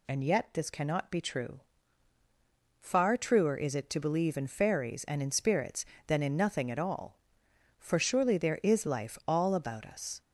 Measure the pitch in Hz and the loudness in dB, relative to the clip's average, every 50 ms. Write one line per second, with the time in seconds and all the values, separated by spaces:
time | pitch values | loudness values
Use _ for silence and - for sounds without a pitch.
0 | _ - 139 139 135 143 180 226 - _ - 165 151 - - - 147 147 160 190 | _ -4 -4 -2 0 2 2 0 0 _ -6 -6 -6 -4 -6 -4 -4 -2 -2 -4
1 | - _ - 170 - - - 131 120 - - 131 _ _ _ _ _ _ _ _ | -4 _ -6 -4 -4 -4 -4 -4 -6 -6 -10 -16 _ _ _ _ _ _ _ _
2 | _ _ _ _ _ _ _ _ _ _ _ _ _ _ _ _ - - - 180 | _ _ _ _ _ _ _ _ _ _ _ _ _ _ _ _ -8 0 2 4
3 | 180 202 240 247 - - 247 214 170 147 139 - - 143 135 143 135 _ - 160 | 4 4 2 0 2 4 4 6 6 4 2 0 -2 -2 -2 -4 -6 _ -6 -2
4 | 143 151 151 160 170 160 147 139 135 131 - - 202 214 202 151 123 117 - 127 | -2 0 0 2 0 0 0 -2 -6 -6 0 0 2 2 2 0 -2 -4 -8 -8
5 | - - 147 143 139 139 - - - 220 208 156 - - - - - - - - | -8 -6 -4 -4 -2 -2 -2 0 2 2 0 2 -2 -4 -8 -10 -10 -10 -16 -20
6 | _ - 156 147 147 139 139 160 202 208 - 156 127 123 120 135 170 196 - - | _ 0 0 2 2 0 2 2 0 0 0 -2 -4 -2 -2 -2 -2 -2 -4 -6
7 | - - _ _ _ _ _ _ _ _ _ _ _ _ _ _ - - - 165 | -8 -12 _ _ _ _ _ _ _ _ _ _ _ _ _ _ -2 0 0 2
8 | - - - 254 269 247 208 170 170 160 156 - - 196 226 214 - 156 135 117 | 2 2 2 4 4 4 2 2 2 0 0 2 4 4 4 4 4 -2 -2 -2
9 | 107 113 - - _ - 160 170 180 190 196 180 135 117 113 110 - - - - | -4 -8 -12 -8 _ 0 2 2 4 2 2 0 -2 -4 -8 -8 -12 -14 -14 -12
10 | - - - - _ _ | -10 -10 -10 -12 _ _